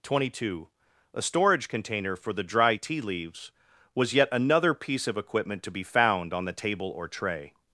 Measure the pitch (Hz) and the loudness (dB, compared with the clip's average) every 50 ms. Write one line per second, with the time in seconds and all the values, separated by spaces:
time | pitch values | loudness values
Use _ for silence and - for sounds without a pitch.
0 | - - 139 139 135 127 - - 120 107 90 82 80 _ _ _ _ _ _ _ | -2 0 0 0 0 0 -4 -4 -4 -4 -4 -6 -10 _ _ _ _ _ _ _
1 | _ _ - - - - - 170 190 202 185 143 117 - - 113 101 - 110 104 | _ _ -8 -6 -6 -2 2 4 4 4 4 2 -2 -6 -6 -6 -6 -4 -6 -4
2 | 95 95 95 - - 113 101 98 95 85 101 117 113 117 113 104 - - 160 156 | -4 -4 -6 -6 -6 -6 -6 -6 -6 0 2 4 4 4 4 0 -4 -8 -6 -6
3 | 120 101 92 87 82 82 82 - - - _ _ _ _ _ _ _ _ _ 131 | -4 -4 -6 -6 -6 -10 -12 -16 -18 -18 _ _ _ _ _ _ _ _ _ 0
4 | 127 110 110 139 139 - 127 120 127 139 156 170 165 170 151 - - - 139 123 | 0 4 6 4 4 6 4 0 2 4 4 4 4 2 0 0 -4 -6 -4 -2
5 | - 120 107 104 101 - - 110 95 98 104 90 - - 90 95 90 - - 120 | -2 -2 -4 -4 -6 -2 -2 -2 -2 -2 -8 -8 -8 -8 -8 -8 -10 0 4 6
6 | 117 113 101 90 87 82 90 90 92 92 87 - - 107 104 92 95 95 - 87 | 6 6 4 2 0 -4 -4 -4 -4 -4 -6 -4 -4 -4 -4 -4 -6 -6 -6 -8
7 | 85 80 - - 101 95 85 76 73 76 _ _ _ _ | -10 -10 -8 -4 -4 -4 -4 -4 -8 -14 _ _ _ _